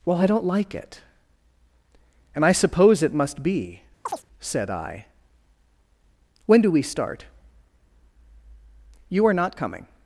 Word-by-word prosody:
"Well, 175 +1 0
I 185 - +3
don't 210 +1 +1
like 195 +2 -2
it; - - -14 1.3
and 150 +2 +1
I 175 - +7
suppose 190 0 +5
it 155 - 0
must 145 -1 -3
be," 95 - -4 0.6
said - - -5
I. - - -10 1.4
"When 225 +2 +7
do 205 -4 +2
we 150 -3 +3
start?" - - -7 1.8
"You 205 +4 +2
are 215 - +4
not 180 +1 -2
coming." - - -9
180 Hz, 125 wpm, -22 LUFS, 155-205 Hz, 1.8 s, I